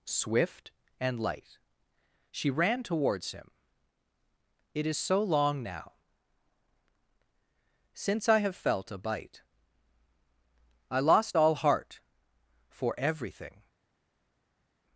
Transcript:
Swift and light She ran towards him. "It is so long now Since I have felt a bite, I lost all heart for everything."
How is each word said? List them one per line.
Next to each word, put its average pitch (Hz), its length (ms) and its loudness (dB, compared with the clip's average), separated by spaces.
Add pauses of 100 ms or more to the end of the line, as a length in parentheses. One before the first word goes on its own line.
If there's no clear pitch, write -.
Swift - 640 -2 (280)
and 127 200 -2
light 87 380 -6 (720)
She - 200 -2
ran 190 340 0
towards 135 480 -2
him. - 180 -16 (1200)
"It 151 140 -4
is 156 100 -2
so 196 280 0
long 147 400 2
now 90 320 -10 (2000)
Since 214 340 -2
I 220 120 6
have 202 140 -2
felt 104 360 -2
a 98 80 -8
bite, 101 420 -8 (1500)
I 127 100 2
lost 170 380 4
all 160 180 6
heart 139 460 0 (680)
for - 300 -2
everything." 139 640 -6 (1300)